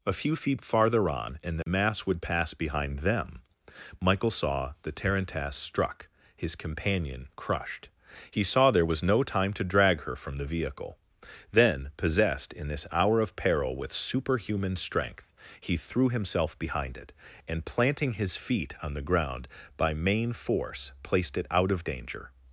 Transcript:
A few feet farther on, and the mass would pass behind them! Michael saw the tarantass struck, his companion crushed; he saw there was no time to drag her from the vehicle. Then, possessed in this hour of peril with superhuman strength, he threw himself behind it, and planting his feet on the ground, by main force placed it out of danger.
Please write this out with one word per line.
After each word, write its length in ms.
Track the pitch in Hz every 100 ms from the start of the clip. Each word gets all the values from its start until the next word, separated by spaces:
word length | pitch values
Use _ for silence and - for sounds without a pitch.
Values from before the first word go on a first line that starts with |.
A 100 | -
few 220 | 95 147
feet 260 | 156 143 135
farther 500 | - 113 113 117 90
on, 260 | 67 55 65
and 160 | 87 82
the 100 | 82
mass 380 | 95 104 107 -
would 160 | 87
pass 320 | - 85 82
behind 440 | - 76 76 71 71
them! 440 | 85 110 - - _ _ - - - -
Michael 300 | 92 98 117
saw 420 | - 73 69 65 -
the 100 | -
tarantass 640 | - 95 98 92 80 71
struck, 520 | - - - 82 - - _ _
his 200 | _ 82
companion 720 | - 82 76 104 95 76 64 64
crushed; 540 | - - 82 - - - _ - - -
he 120 | -
saw 280 | 98 131 135
there 220 | 101 82
was 100 | 80
no 200 | 87 110
time 300 | 135 101 98
to 200 | 104 92
drag 320 | 98 95 85
her 120 | - 62
from 200 | 76 69
the 100 | 71
vehicle. 500 | 82 73 - 50 - _ _ - - -
Then, 380 | 107 117 69 69 -
possessed 560 | 87 80 104 67 -
in 140 | - 73
this 180 | 76 -
hour 300 | 82 98 113
of 160 | 110 -
peril 400 | 95 78 65 65
with 160 | 67
superhuman 840 | - - 131 - 127 - 104 95 92
strength, 580 | - - 65 - - _ - -
he 160 | - 85
threw 320 | - 120 127
himself 500 | 120 98 90 78 -
behind 380 | 76 78 67 60
it, 160 | - - - - -
and 200 | 82 -
planting 480 | - 127 147 139
his 240 | 98 98 -
feet 380 | - 120 73 -
on 120 | 73
the 80 | 71
ground, 460 | 71 87 71 62 64 - - -
by 160 | 80
main 400 | 78 90 107 120
force 600 | 117 - 101 60 - - -
placed 340 | - 95 87 92
it 100 | -
out 220 | 90 95
of 100 | 90
danger. 480 | 80 65 58 53 - _ -